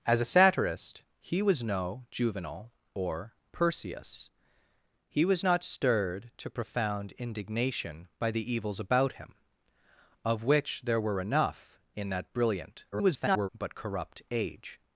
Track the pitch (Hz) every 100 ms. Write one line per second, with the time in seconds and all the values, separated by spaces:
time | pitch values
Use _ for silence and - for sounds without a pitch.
0 | - 117 113 180 190 143 98 82 - -
1 | _ _ - 180 208 147 113 98 90 120
2 | 123 - 117 98 82 80 117 _ _ 101
3 | 92 80 110 _ _ - 170 - 92 -
4 | - - - _ _ _ _ _ _ _
5 | _ 143 180 185 190 175 - - 131 110
6 | 95 92 117 - 120 - 113 123 107 104
7 | 101 - 120 107 101 110 131 - 90 78
8 | 87 _ 117 113 110 117 101 101 104 127
9 | 135 - - - _ _ _ _ _ _
10 | _ _ 113 113 113 147 - - 120 113
11 | 107 98 95 143 127 - - _ _ -
12 | 98 92 - 120 117 95 76 - - 208
13 | 202 139 123 104 98 - 92 - 104 98
14 | 80 - - 120 95 - - - _